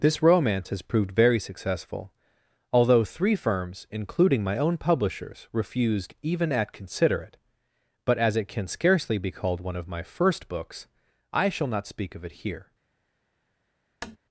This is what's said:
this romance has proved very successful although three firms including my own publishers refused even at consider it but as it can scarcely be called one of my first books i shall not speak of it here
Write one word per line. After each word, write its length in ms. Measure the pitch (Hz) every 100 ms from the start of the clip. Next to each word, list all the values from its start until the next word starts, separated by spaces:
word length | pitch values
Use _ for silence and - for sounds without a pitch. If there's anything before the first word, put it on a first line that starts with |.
this 220 | 151 -
romance 460 | 160 180 131 98 -
has 120 | 98
proved 300 | - 113 98
very 280 | 98 120 117
successful 720 | - 95 95 92 - 98 98 _ _ _ _ _ _
although 320 | 123 120 120
three 300 | 107 - 202
firms 500 | 214 120 95 92 90 -
including 520 | 110 104 - 180 127
my 140 | 95 104
own 220 | 156 170
publishers 680 | 165 156 101 - - - -
refused 640 | 113 107 127 117 104 92 -
even 280 | 151 170 165
at 200 | 127 107
consider 500 | - 95 - 147 87
it 160 | - _ _ _ _ _ _ _
but 140 | - 123
as 180 | 113
it 120 | 107 101
can 180 | -
scarcely 540 | 95 - 175 185 - 107
be 100 | 92
called 320 | - 92 90
one 140 | 90
of 120 | 90 85
my 140 | 85
first 460 | - - 185 - -
books 400 | 85 - - - _ _ _ _
i 180 | - 196
shall 180 | - 139
not 180 | 107
speak 300 | - - 95
of 100 | 85
it 60 | 85
here 380 | - 107 80 - _ _ _ _ _ _ _ _ _ _ _ _ _ - 220 _